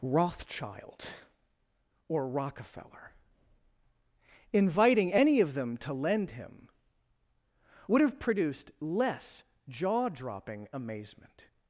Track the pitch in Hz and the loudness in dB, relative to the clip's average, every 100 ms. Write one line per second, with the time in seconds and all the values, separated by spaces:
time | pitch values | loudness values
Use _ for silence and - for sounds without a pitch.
0 | 131 147 175 - - - 107 98 - - | 2 2 2 -2 -10 -8 -8 -12 -18 -14
1 | - - - _ _ _ _ _ _ _ | -14 -14 -20 _ _ _ _ _ _ _
2 | _ 160 131 139 139 - 104 - - - | _ -2 -2 -2 -4 -8 -16 -16 -18 -20
3 | - - _ _ _ _ _ _ _ _ | -20 -20 _ _ _ _ _ _ _ _
4 | _ _ _ - _ 202 196 165 233 233 | _ _ _ -20 _ 4 4 6 6 6
5 | 180 196 294 277 165 139 120 120 147 135 | 4 6 6 6 4 0 -4 -6 -6 -2
6 | 151 214 190 117 98 - - _ _ _ | 0 0 -2 -8 -14 -16 -20 _ _ _
7 | _ _ _ _ _ _ _ - - 247 | _ _ _ _ _ _ _ -20 2 4
8 | 302 - - 202 160 135 - _ 151 185 | 4 2 -2 0 0 -2 -14 _ -6 -2
9 | 254 160 - - _ _ - 123 185 233 | -2 -4 -12 -16 _ _ -16 -6 -2 0
10 | 247 139 127 98 - 104 104 135 117 110 | -2 -6 -10 -10 -10 -12 -10 -10 -8 -10
11 | 104 - - - - _ | -12 -18 -20 -20 -20 _